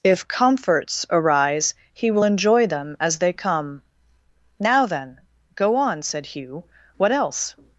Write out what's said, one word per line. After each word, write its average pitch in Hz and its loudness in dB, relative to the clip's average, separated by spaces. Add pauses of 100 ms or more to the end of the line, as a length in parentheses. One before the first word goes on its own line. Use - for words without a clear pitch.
If 185 2
comforts - 0
arise, 151 2 (180)
he - -2
will 208 2
enjoy 208 4
them 147 -6
as 160 -2
they 180 0
come." 151 -4 (760)
"Now 247 2
then, 135 -8 (360)
go 214 0
on," 208 -2
said 147 -8
Hugh. 139 -12 (320)
"What 208 2
else?" 247 -4 (240)